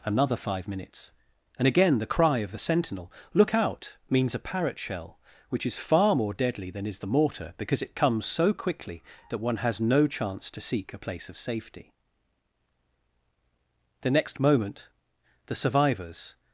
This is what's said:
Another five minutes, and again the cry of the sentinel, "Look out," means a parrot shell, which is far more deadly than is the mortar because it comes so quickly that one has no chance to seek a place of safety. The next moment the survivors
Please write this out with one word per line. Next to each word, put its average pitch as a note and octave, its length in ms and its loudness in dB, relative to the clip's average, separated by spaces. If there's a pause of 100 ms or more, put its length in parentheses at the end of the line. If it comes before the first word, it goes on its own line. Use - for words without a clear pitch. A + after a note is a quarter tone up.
Another B2 320 0
five F#2+ 320 -6
minutes, - 440 -12 (480)
and B2+ 80 4
again D3+ 320 6
the G#2+ 80 0
cry D#3 320 2
of G2+ 140 -2
the G2+ 60 -8
sentinel, D#3+ 540 -2 (220)
"Look G3+ 200 6
out," F#3+ 440 -2 (120)
means C3 240 2
a - 60 -4
parrot F3 400 -4
shell, F2 380 -10 (320)
which - 160 -2
is A#2+ 100 -2
far F#3+ 400 4
more G#2+ 160 0
deadly G#2 380 -2
than G2 160 -6
is G2+ 140 -4
the F#2+ 80 -8
mortar C3 500 0
because A#2 240 -2
it - 140 -8
comes A#2 300 2
so F#3+ 280 2
quickly - 500 -6 (260)
that A2 100 -4
one A2+ 180 -2
has A2+ 220 0
no C3 280 4
chance G2 440 -6
to G2+ 100 -10
seek - 320 -4
a G2 40 -14
place - 300 -8
of F2+ 80 -14
safety. - 560 -8 (2000)
The B2+ 100 -2
next D3 300 0
moment C3 480 2 (600)
the A2+ 80 -4
survivors A2+ 800 0 (180)